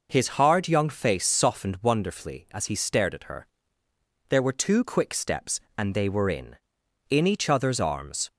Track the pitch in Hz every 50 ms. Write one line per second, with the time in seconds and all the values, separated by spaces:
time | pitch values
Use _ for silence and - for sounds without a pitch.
0 | _ _ - 135 120 - - - 139 147 165 185 170 - 160 151 151 156 - -
1 | - 123 98 90 - - - - - 127 - - - 98 92 92 104 117 117 110
2 | 95 90 - - - 80 67 65 - _ - 104 - - 107 - - - - 117
3 | 101 85 78 78 - - 71 67 - _ _ _ _ _ _ _ _ _ _ _
4 | _ _ _ _ _ _ - 135 127 135 127 - - - 202 233 247 - - 185
5 | 139 _ - - - - 80 71 _ - - - _ _ _ - 107 98 92 104
6 | 101 98 92 104 101 95 82 65 64 57 58 _ _ _ _ _ _ _ _ _
7 | _ _ 139 143 165 190 208 - - - 147 131 - 131 123 - 98 78 73 67
8 | 69 71 69 - - - _